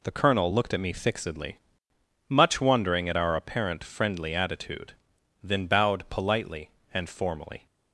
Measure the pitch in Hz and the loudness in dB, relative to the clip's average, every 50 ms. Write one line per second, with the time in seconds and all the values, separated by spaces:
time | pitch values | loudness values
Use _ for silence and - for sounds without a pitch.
0 | _ - - - - 147 127 107 87 87 95 117 120 - - 90 95 90 85 - | _ -6 -2 4 4 4 6 4 2 2 2 0 0 0 -2 -2 -2 -4 -6 -2
1 | - 120 - - - 87 78 76 76 71 - _ _ _ _ _ _ _ _ _ | -2 -2 -2 -2 -8 -8 -8 -8 -10 -12 -12 _ _ _ _ _ _ _ _ _
2 | _ _ _ _ _ _ 135 139 160 170 - - 139 131 131 117 101 92 87 87 | _ _ _ _ _ _ 6 6 6 6 4 2 4 4 4 4 2 2 0 0
3 | 87 87 85 85 85 85 82 78 - - - 120 110 92 82 78 - - - - | 0 0 0 0 2 2 0 0 -2 -4 -4 -4 -2 -2 -4 -6 -8 -16 -4 -2
4 | 113 107 98 85 80 80 80 87 92 87 82 - - - - - - - - _ | -2 -2 -2 -4 -6 -4 -2 -2 -2 -2 -4 -8 -8 -10 -10 -12 -12 -16 -20 _
5 | _ _ _ _ _ _ _ _ - 92 101 95 92 85 101 101 107 104 98 92 | _ _ _ _ _ _ _ _ -4 -2 -2 -2 2 2 4 4 4 4 2 -2
6 | - - - - 95 98 107 113 98 87 82 76 78 _ _ _ _ _ - 92 | -6 -6 -6 -2 0 0 0 0 -2 -8 -12 -12 -12 _ _ _ _ _ -6 -6
7 | 87 - - - 95 90 82 76 73 - - - _ _ _ _ _ _ | -6 -6 -6 -4 -4 -4 -2 -4 -10 -14 -16 -18 _ _ _ _ _ _